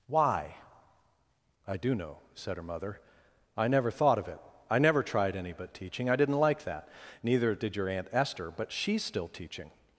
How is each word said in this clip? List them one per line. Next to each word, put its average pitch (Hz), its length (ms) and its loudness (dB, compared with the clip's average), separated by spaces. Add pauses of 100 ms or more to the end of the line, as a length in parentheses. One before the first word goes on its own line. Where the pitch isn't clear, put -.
"Why 120 480 2 (1120)
I 95 100 -4
do 123 180 0
know," 80 240 -6 (160)
said 92 220 -6
her 85 60 -10
mother. 85 380 -8 (560)
"I 110 100 2
never 123 240 4
thought 131 280 4
of 92 80 -6
it. 85 120 -10 (320)
I 113 80 4
never 147 240 6
tried 98 320 0
any 90 180 -6
but 90 200 -12
teaching. 123 360 -6
I 123 60 4
didn't 143 240 2
like 151 260 2
that. 80 240 -8 (340)
Neither 117 320 4
did 101 240 -4
your 98 140 0
Aunt 95 220 -4
Esther, 113 400 -2
but 107 200 -8
she's 208 320 -2
still 87 240 -4
teaching." 80 440 -12 (280)